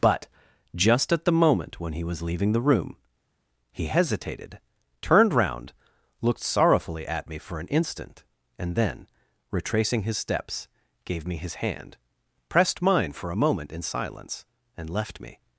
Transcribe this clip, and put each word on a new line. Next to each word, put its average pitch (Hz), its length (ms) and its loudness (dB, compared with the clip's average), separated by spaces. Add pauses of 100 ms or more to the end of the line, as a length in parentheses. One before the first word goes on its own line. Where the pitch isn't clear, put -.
But, - 260 2 (480)
just 110 380 4
at 165 120 -2
the 175 60 4
moment 160 480 4
when 82 140 -4
he 82 100 -4
was 82 200 -4
leaving 85 280 0
the 117 100 2
room, 117 360 2 (720)
he 80 160 -6
hesitated, 120 720 -2 (420)
turned 202 320 6
round, 69 400 0 (480)
looked 117 200 0
sorrowfully 87 680 2
at 80 220 -4
me 78 100 -8
for 80 200 -8
an 78 100 -8
instant, - 540 -2 (360)
and 87 160 -2
then, 90 320 0 (420)
retracing 110 540 0
his 107 140 -2
steps, - 500 -6 (380)
gave 82 200 -4
me 87 120 -4
his 87 180 -8
hand, - 420 -8 (520)
pressed - 320 2
mine 156 320 2
for 87 180 -6
a 90 60 -2
moment 104 340 0
in 82 100 -8
silence, 58 640 -8 (320)
and 80 120 -8
left 104 300 -6
me. - 200 -14 (200)